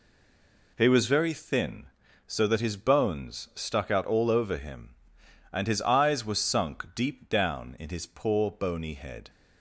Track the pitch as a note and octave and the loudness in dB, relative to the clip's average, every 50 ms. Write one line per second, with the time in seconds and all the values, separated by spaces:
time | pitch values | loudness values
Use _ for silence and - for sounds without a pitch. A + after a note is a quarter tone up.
0 | _ _ _ _ _ _ _ _ _ _ _ _ _ _ _ - A2+ B2+ B2+ B2+ | _ _ _ _ _ _ _ _ _ _ _ _ _ _ _ 4 6 6 6 6
1 | G#2+ G#2 C3+ D3+ E3 E3 D3+ - - - C#3+ B2 F2+ C2 G#1+ - - - _ _ | 6 4 2 2 2 0 -4 -8 -6 -2 -2 0 0 -2 -6 -12 -16 -20 _ _
2 | _ _ - _ _ - - - A2 G#2 A2+ G#2 A#2 A2+ G2+ G2 _ C3 C#3 D3 | _ _ -20 _ _ -10 0 0 2 4 4 2 2 -2 -4 -2 _ 4 4 4
3 | C3 G#2 E2 C#2 C2 A#1 A1+ - - - _ - - - - A2 F#2+ - G#2 F#2+ | 4 0 -2 -4 -8 -12 -12 -14 -16 -14 _ -10 -8 -2 -2 -2 0 2 0 0
4 | F2+ - A2 A2 A#2 A#2 A2 A#2+ A#2 G2 F2+ D2 C#2 D2 C2+ A#1+ A1+ A1+ - - | 2 2 2 2 4 4 2 2 2 0 -4 -6 -6 -10 -12 -14 -16 -20 -20 -20
5 | - - - - - - - - _ - - F#2+ G2+ A2+ A2 G2+ - - B2 C3+ | -20 -20 -20 -20 -20 -20 -20 -20 _ -8 -6 -4 -2 -2 -2 0 0 2 2 4
6 | D3 D3+ D3+ B2+ A2+ G#2+ G#2 - - - - A2+ F#2 D2+ C#2 - - - - - | 4 2 0 -2 -2 -4 -4 -2 -2 0 0 0 0 -2 -6 -12 -14 -10 -4 -2
7 | B2+ C#3+ - - - _ - G#2 F#2+ E2+ D2 B1+ A#1+ B1 B1+ - D#2+ D2 F2 E2 | -2 -2 -4 -8 -8 _ 0 0 0 0 -2 -6 -10 -14 -12 -12 -10 -8 -8 -8
8 | - - _ - - A2 G#2+ G#2+ G#2+ G2+ - _ G2+ F2+ E2+ E2+ D#2+ D#2+ D2+ C#2 | -10 -12 _ -4 -2 0 2 2 2 0 -2 _ -4 -2 -2 -2 -4 -6 -8 -10
9 | E2 C2+ A#1+ A1+ A1 - _ _ _ _ _ _ | -10 -12 -12 -14 -16 -18 _ _ _ _ _ _